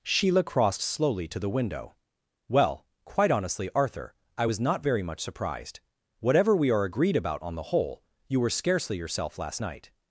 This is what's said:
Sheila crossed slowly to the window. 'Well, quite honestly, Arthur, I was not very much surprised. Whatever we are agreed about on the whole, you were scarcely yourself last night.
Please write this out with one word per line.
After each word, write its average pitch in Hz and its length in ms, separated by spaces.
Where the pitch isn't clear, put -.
Sheila 185 400
crossed 113 380
slowly 110 460
to 95 120
the 98 120
window. 90 420
'Well, 110 380
quite 202 240
honestly, 98 460
Arthur, 107 400
I 117 120
was 113 120
not 139 240
very 127 220
much 82 160
surprised. - 640
Whatever 180 340
we 147 160
are 104 140
agreed 143 320
about 80 260
on 85 140
the 80 180
whole, 78 260
you 131 100
were 120 120
scarcely - 440
yourself 82 420
last 78 240
night. 87 320